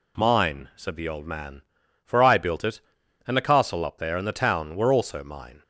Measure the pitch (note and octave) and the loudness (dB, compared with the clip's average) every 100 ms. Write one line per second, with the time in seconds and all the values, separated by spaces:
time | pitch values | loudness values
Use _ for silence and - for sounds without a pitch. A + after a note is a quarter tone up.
0 | _ - A2 A#2 F2 C#2 C#2 - - D#2+ | _ 0 2 4 2 -2 -14 -10 -10 -6
1 | D#2+ D#2 D2+ D#2+ D2 C#2 _ _ _ _ | -6 -6 -8 -8 -10 -16 _ _ _ _
2 | _ A#2+ B2+ G#2+ F2 D#2+ A2 - _ _ | _ 4 6 6 2 -2 -4 -6 _ _
3 | _ _ - B2+ - C#3+ A#2 F2 D#2 _ | _ _ -4 -2 4 2 2 -2 -4 _
4 | D#2+ F2 G2+ - B2 F2 D2+ E2+ A#2 C3+ | -4 -2 -4 -2 0 0 -4 -2 2 2
5 | - D2 C#2+ D2 B1 B1+ | 0 -10 -12 -14 -14 -20